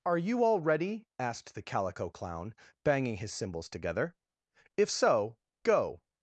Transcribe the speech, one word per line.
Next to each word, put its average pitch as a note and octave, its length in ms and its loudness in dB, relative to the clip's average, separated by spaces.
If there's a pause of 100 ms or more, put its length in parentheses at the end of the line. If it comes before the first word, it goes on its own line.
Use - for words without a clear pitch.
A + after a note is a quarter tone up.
"Are F3 140 2
you A3+ 260 2
all A3+ 160 4
ready?" D#3+ 480 0 (120)
asked A#2+ 340 -6
the A2 80 -10
Calico F#2+ 480 -2
Clown, F2+ 460 -8 (280)
banging C3+ 340 2
his G#2 160 -10
cymbals F2 360 -8
together. F#2 460 -4 (600)
"If G3+ 160 2
so A2+ 500 2 (260)
go!" C3+ 380 2 (200)